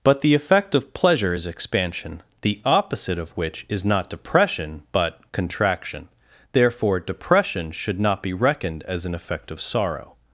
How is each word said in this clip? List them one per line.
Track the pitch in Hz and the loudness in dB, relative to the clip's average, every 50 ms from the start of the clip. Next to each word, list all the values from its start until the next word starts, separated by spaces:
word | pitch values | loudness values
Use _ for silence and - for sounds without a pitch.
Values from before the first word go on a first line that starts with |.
| _ | _
But | 135 139 139 | 6 4 6
the | - 151 147 | 4 4 4
effect | 143 - - 190 202 196 - - | 2 4 4 2 2 4 2 -2
of | 135 - - _ | -2 -2 -2 _
pleasure | - - 180 170 123 104 90 87 | 2 4 4 4 4 2 -2 -2
is | 85 82 | -2 -4
expansion: | 87 80 - - - - 101 92 87 82 - - 82 80 80 - _ _ _ | -8 -6 -6 -6 -2 0 -2 0 -2 -4 -8 -10 -10 -12 -14 -16 _ _ _
the | - 107 101 - _ | -2 -2 -2 0 _
opposite | 131 151 196 202 - 135 107 - - 90 | 2 2 2 2 0 -8 -6 -4 -4 -4
of | 85 82 - - | -4 -4 -6 -4
which | - 85 80 - - - | -4 -4 -4 -4 -10 -8
is | - 107 98 92 | -6 -6 -2 0
not | 104 104 95 87 - | 0 0 0 -2 -4
depression | 104 - _ - - 170 202 - - - 82 76 78 78 - _ | -12 -14 _ 0 2 2 2 2 0 -6 -8 -8 -10 -12 -14 _
but | - 95 85 80 - _ _ _ | 0 0 0 0 -4 _ _ _
contraction. | - - 92 85 - - 107 98 90 - - - - 73 78 _ _ _ _ _ _ _ _ _ | -4 -4 -4 -4 -2 0 0 0 0 -2 -6 -12 -12 -12 -14 _ _ _ _ _ _ _ _ _
Therefore | - 135 120 120 117 - - 104 95 90 | 2 4 4 4 2 0 0 0 0 0
depression | - - 90 - - - 175 196 190 - - 95 82 80 | -2 -6 -10 -8 0 2 2 2 2 0 -6 -6 -6 -6
should | 80 - - - 95 92 | -8 -6 -4 -4 -2 0
not | 104 104 98 - | 0 0 0 0
be | - 95 | -2 -6
reckoned | 92 92 120 135 147 - - 87 80 78 - - | -2 2 2 0 0 0 -4 -6 -6 -6 -6 -6
as | 92 87 85 | -6 -4 -4
an | 90 85 | -4 -6
effect | 82 - - 85 78 - - | -6 -6 -6 -8 -8 -6 -12
of | 80 78 | -10 -10
sorrow. | - - - 117 104 87 78 65 - - - _ _ _ | -8 -4 -2 0 0 0 -4 -6 -10 -16 -20 _ _ _